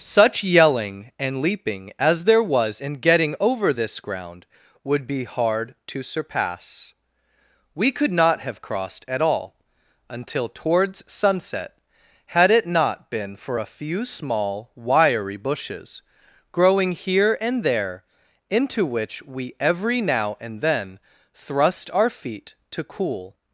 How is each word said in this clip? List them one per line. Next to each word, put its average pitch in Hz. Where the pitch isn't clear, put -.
Such 214
yelling 127
and 135
leaping 104
as 165
there 220
was 123
in 139
getting 165
over 208
this 113
ground 90
would 139
be 135
hard 117
to 135
surpass. -
We 220
could 262
not 165
have 127
crossed -
at 131
all, 104
until 120
towards 185
sunset, -
had 180
it 226
not 160
been 101
for 120
a 107
few 165
small, 107
wiry 120
bushes, 104
growing 185
here 196
and 240
there; 104
into 233
which 117
we 131
every 190
now 113
and 113
then 110
thrust 147
our 214
feet -
to 160
cool. 104